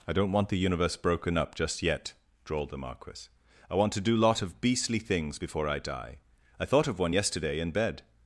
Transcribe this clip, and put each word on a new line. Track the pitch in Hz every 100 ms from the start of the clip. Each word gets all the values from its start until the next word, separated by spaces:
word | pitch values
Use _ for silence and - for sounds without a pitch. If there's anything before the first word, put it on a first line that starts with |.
| -
"I |
don't | 90 101
want | 101 101
the | 95
universe | 92 87 85 -
broken | 90 85 87 82
up | 71
just | - 80 -
yet," | 82 71 - - _ _
drawled | - 76 71
the | 69
Marquis. | 64 65 - - - _ _ - -
"I |
want | 90 104
to | 107
do | 98 113
lot | 113 113
of | 95 -
beastly | 123 123 - 113
things | - 90 76 -
before | 85 80 76
I | 71
die. | 71 65 58 - _ _ _ -
I |
thought | 92 135 156
of | 92
one | 87
yesterday | 90 101 92 76 76
in | 85
bed." | 80 110 71 - _